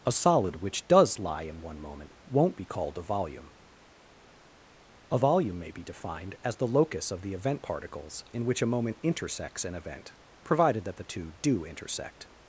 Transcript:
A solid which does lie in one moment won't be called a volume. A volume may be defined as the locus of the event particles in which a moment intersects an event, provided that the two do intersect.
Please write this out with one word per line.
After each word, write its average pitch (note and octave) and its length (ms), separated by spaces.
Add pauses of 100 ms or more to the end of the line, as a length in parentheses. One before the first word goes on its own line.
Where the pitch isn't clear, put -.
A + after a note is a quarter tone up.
A B2+ 80
solid A#2+ 440
which - 320
does E3+ 320
lie D#2+ 240
in D#2+ 180
one D#2+ 180
moment D2 340 (140)
won't D3 300
be F#2+ 80
called D2+ 340
a F2 40
volume. D#2+ 500 (1600)
A C#3 60
volume C3 420
may E2 120
be E2 120
defined F#2+ 580
as A#2+ 140
the B2+ 120
locus C3+ 440
of F2+ 100
the G2 120
event A#2+ 280
particles D2+ 720
in A#2 140
which A#2+ 160
a B2 40
moment A#2 380
intersects - 640
an F2 100
event, D2+ 380 (320)
provided D3 400
that G2 100
the - 80
two D#2+ 380
do A2 240
intersect. - 640 (200)